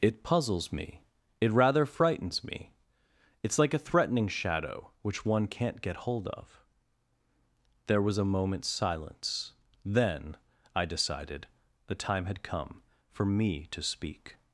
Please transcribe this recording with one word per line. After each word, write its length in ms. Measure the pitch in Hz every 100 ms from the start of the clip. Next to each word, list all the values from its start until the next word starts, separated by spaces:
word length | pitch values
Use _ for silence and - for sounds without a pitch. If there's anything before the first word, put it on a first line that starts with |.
It 220 | 107 107
puzzles 480 | - 170 127 90 -
me; 320 | - 82 - _ _ _ _
it 120 | 113
rather 340 | 113 127 143
frightens 580 | 139 - 165 - 90 -
me; 300 | - - - _ _ _ _ _ _ _
it's 160 | 110 -
like 120 | 147
a 140 | 151
threatening 420 | - 170 151 123 104
shadow 680 | - 95 80 78 - - _
which 240 | 104 - 110
one 180 | 107
can't 340 | 104 - 120 -
get 280 | 95 85 -
hold 200 | 120 92
of." 300 | - - - _ _ _ _ _ _ _ _ _ _ _ _
There 160 | - 104
was 160 | 101 101
a 80 |
moment's 420 | 98 95 95 95 -
silence; 840 | - 95 82 78 - - - - _ _ _
then, 540 | 98 110 110 76 73 85 _ _ _
I 120 | 90 85
decided, 640 | 82 - 71 73 71 - _ _ _ -
the 80 | -
time 280 | - 98 92
had 140 | 98
come 400 | - 85 69 - _ _ _
for 160 | - 101
me 400 | 101 110 76 80
to 100 | -
speak. 560 | - - 80 - - - _